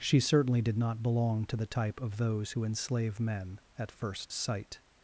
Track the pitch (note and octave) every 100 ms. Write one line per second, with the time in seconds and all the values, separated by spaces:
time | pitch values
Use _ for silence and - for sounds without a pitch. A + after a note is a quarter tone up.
0 | - C#3 - D3 B2+ A#2+ A2+ G#2+ A#2 A2+
1 | A#2+ A#2 A#2 A2 G#2+ A2+ A2 - G#2+ -
2 | A#2+ G2+ A#2 A2 G#2+ A#2+ A2 A2 - A#2+
3 | A2+ G2+ A2+ G#2 F#2 G2 - - A2 -
4 | A2 G2 - - - G#2 - - _ _